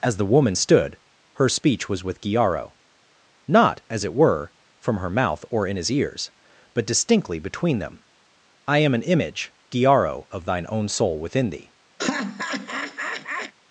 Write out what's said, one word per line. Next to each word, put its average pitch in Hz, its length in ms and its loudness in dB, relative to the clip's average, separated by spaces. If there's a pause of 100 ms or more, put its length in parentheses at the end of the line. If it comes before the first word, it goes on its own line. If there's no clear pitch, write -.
As 120 140 0
the 101 80 0
woman 110 300 4
stood, 87 420 4 (380)
her 131 160 2
speech - 400 -2
was 95 120 -4
with 90 200 -6
Ghiaro: 101 500 0 (760)
not, 175 440 4
as 110 120 -2
it 90 120 -4
were, 107 380 2 (260)
from 117 180 -2
her 90 140 -4
mouth 95 400 -2
or 107 160 0
in 98 100 -4
his 87 160 -4
ears; 127 380 -4 (420)
but 113 140 -2
distinctly 120 520 0
between 104 420 -2
them. - 220 -10 (640)
"I 143 120 2
am 147 160 2
an 113 80 0
image, 131 500 -2 (180)
Ghiaro, 120 600 2
of 87 160 -8
thine 90 240 -2
own 110 180 -2
soul 90 320 -2
within 107 300 -2
thee. - 220 -12 (2000)